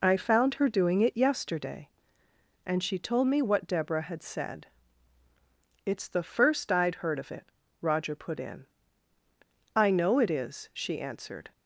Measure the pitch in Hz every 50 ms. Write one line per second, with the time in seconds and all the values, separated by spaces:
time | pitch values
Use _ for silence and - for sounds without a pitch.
0 | - 185 190 185 - - 226 226 254 269 - - 285 262 - 196 180 175 180 196
1 | 214 254 _ 220 247 269 269 - - - 170 151 - 131 131 - 147 _ _ _
2 | _ _ _ _ _ _ _ _ _ _ _ _ _ - 185 185 180 - 196 180
3 | - - 240 240 262 254 277 294 277 196 208 - - - 185 165 156 - 160 156
4 | 156 160 180 156 - - - 160 143 - - 156 156 - _ _ _ _ _ _
5 | _ _ _ _ _ _ _ _ _ _ _ _ _ _ _ _ _ 196 190 -
6 | - - - 180 165 - - - 240 302 302 - - - 190 180 180 180 170 -
7 | - 165 151 135 131 - 135 - - _ _ _ _ _ _ _ - 160 151 156
8 | 151 - 151 _ - - 156 - 131 117 101 - 135 _ _ _ _ _ _ _
9 | _ _ _ _ _ _ _ _ _ _ _ _ _ _ _ 220 214 202 190 175
10 | 170 180 233 285 254 165 160 135 127 113 139 - - - _ - - - 165 -
11 | 135 139 117 - - - 101 85 - - _ _ _